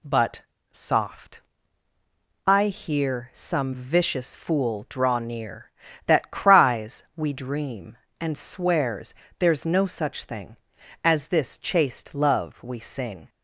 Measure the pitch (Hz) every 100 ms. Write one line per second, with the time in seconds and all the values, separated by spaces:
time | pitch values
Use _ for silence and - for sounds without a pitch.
0 | 143 135 117 - _ _ _ - - 120
1 | 104 - - - _ _ _ _ _ _
2 | _ _ _ _ - 196 208 - - 147
3 | 139 127 123 - - 156 135 127 127 170
4 | 175 - - - - 156 123 107 - 127
5 | 127 120 117 117 107 92 - _ - -
6 | - 156 - - 202 190 135 120 110 -
7 | _ - 151 139 131 147 143 110 85 117
8 | _ _ 165 151 - - 180 170 127 104
9 | - - - _ 175 156 165 185 196 -
10 | 151 - - 110 87 - _ _ - -
11 | 170 156 - 170 - - - 180 139 -
12 | - 139 147 120 82 - 117 120 - -
13 | 123 90 80 _